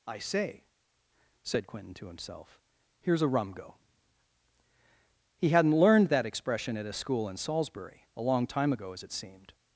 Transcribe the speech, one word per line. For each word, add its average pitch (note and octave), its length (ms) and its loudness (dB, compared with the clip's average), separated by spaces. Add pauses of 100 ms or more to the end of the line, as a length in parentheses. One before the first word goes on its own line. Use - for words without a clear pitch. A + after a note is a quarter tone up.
'I A2 120 -10
say,' - 440 -6 (800)
said G#2+ 240 -4
Quentin F#2 300 -14
to G#2 120 -14
himself, F2 540 -16 (400)
'here's E3 220 2
a D3 60 2
rum G#2+ 240 0
go.' - 240 -16 (1600)
He E3 140 2
hadn't D#3+ 280 6
learned G#3 300 8
that B2+ 180 2
expression A2+ 500 -4
at G#2+ 100 -6
a G#2 60 -8
school A2+ 360 -4
in F#2+ 80 -10
Salisbury, D3 680 -6 (100)
a A#2 60 -8
long B2 240 0
time C#3+ 260 0
ago G#2 220 -6
as F#2 100 -14
it F#2+ 100 -14
seemed. F#2+ 400 -14 (240)